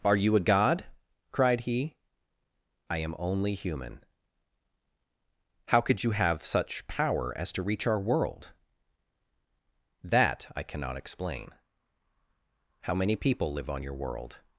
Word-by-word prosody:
"Are 100 -1 +6
you 105 +2 +4
a - - +8
god?" 90 - +4 0.5
cried 125 -2 +4
he. 125 +5 -2 0.9
"I 85 - -1
am 80 0 -4
only 95 +4 -1
human." 80 -11 -7 1.6
"How 120 - +7
could 130 +2 +1
you 120 - +2
have 85 -7 +1
such - - -1
power 60 0 -1
as - - -1
to - - -1
reach 105 +4 -1
our 110 -2 +3
world?" 100 - -1 1.5
"That - - +3
I - - -4
cannot 70 -3 -6
explain." 80 +1 -7 1.3
"How 90 - -2
many 95 +3 +2
people 125 - 0
live 70 -1 -6
on 70 -1 -5
your 70 0 -8
world?" 65 -3 -8
95 Hz, 130 wpm, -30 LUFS, 75-110 Hz, 1.6 s, a